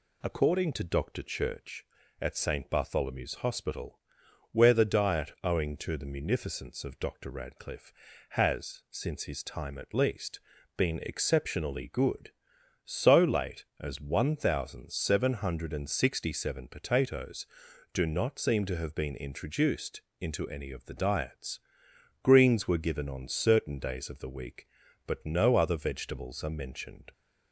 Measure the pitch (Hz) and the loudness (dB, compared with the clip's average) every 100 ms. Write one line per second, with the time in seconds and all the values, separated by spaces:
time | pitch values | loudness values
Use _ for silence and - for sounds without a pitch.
0 | _ _ - - 143 180 180 - 87 82 | _ _ -8 2 2 4 0 -2 0 0
1 | - - - - 67 50 - - _ _ | 0 -10 -8 -2 -2 -2 -14 -16 _ _
2 | _ _ 78 - - 73 - 76 69 80 | _ _ -4 -2 -2 -2 0 0 0 -2
3 | 67 65 64 - 123 - - 67 69 _ | -2 -6 -10 -4 -4 -2 -6 -6 -10 _
4 | _ _ _ _ _ 110 117 113 110 104 | _ _ _ _ _ 6 8 8 6 4
5 | 101 82 71 - 90 85 76 73 - 76 | 4 2 -2 -4 0 2 0 -4 -4 -4
6 | 69 69 78 123 95 - 62 - 69 - | -4 -6 -2 -2 -2 -8 -10 -10 -10 -6
7 | 76 - 67 67 64 - - 64 - _ | -6 -6 -10 -8 -10 -12 -12 -12 -14 _
8 | - - _ - 92 62 - - _ - | -20 -20 _ 0 2 2 -6 -14 _ -8
9 | - 76 - 71 - - 71 69 - 113 | -6 -6 -6 -8 -8 -6 -6 -8 -6 -2
10 | 135 - - - _ - _ - 87 80 | -2 -2 -12 -14 _ -20 _ -2 0 0
11 | - - - 156 - 92 76 67 64 - | -6 -4 2 2 0 -4 -4 -6 -6 0
12 | 135 - - _ _ _ _ _ - - | 0 0 -12 _ _ _ _ _ -6 4
13 | - 151 175 80 65 - - _ 73 69 | 8 8 6 2 -2 -10 -20 _ -8 -8
14 | 71 85 135 156 92 73 65 58 65 - | -2 2 2 2 0 0 -4 -10 -8 -4
15 | - 98 127 113 98 82 82 76 71 - | 2 2 2 0 -2 -2 -2 -4 -4 0
16 | - - 85 - 76 67 64 - - 123 | 0 0 -4 -2 -4 -6 -12 -14 0 0
17 | - - - - - - - - _ - | 0 -4 -8 -12 -14 -18 -20 -20 _ 0
18 | 82 82 120 - - 110 95 85 80 78 | 2 2 -2 -2 0 2 0 -2 -4 -2
19 | 76 64 71 69 80 104 151 80 - - | -4 -4 -8 -8 -8 0 0 0 -6 -12
20 | _ _ 87 78 82 71 69 65 - - | _ _ -6 -4 -6 -8 -8 -12 -12 -2
21 | 95 95 64 _ - - _ _ _ - | 0 0 -4 _ -12 -12 _ _ _ -20
22 | _ _ - 131 131 113 - 87 82 73 | _ _ 8 8 10 4 2 0 0 -2
23 | 69 67 65 - 113 110 - 69 65 65 | -4 -6 -6 0 4 4 2 -6 -6 -6
24 | - 69 65 65 64 - _ _ _ _ | -10 -10 -8 -8 -10 -12 _ _ _ _
25 | - 80 80 82 113 113 82 82 76 69 | -6 -6 0 4 4 6 4 2 -2 -4
26 | - 65 62 - 78 78 67 69 - 50 | -8 -8 -8 -6 -6 -4 -8 -10 -14 -16
27 | - _ _ _ _ | -20 _ _ _ _